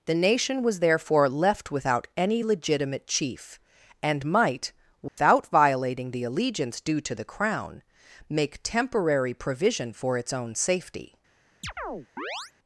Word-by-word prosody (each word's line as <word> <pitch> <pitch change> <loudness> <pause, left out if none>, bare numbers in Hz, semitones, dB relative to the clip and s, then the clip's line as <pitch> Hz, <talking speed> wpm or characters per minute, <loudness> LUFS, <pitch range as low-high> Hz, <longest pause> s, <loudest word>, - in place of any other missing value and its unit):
The 160 - 0
nation 240 +9 +3
was 230 -6 +1
therefore 160 -4 +4
left 180 +9 +1
without 130 -4 0
any 215 +6 +1
legitimate 150 -10 -1
chief, - - -3 0.4
and 150 -1 -1
might, 165 - +2 0.3
without - - +4
violating 130 -3 +3
the 125 -1 -5
allegiance 135 - -2
due 155 -2 -2
to 125 - -5
the 110 -1 -9
Crown, - - -3 0.5
make 150 -1 -2
temporary 170 - +1
provision 135 - -1
for 130 +1 -2
its 120 +3 -5
own 120 -4 -6
safety. 165 - -2
150 Hz, 125 wpm, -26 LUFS, 130-185 Hz, 0.5 s, therefore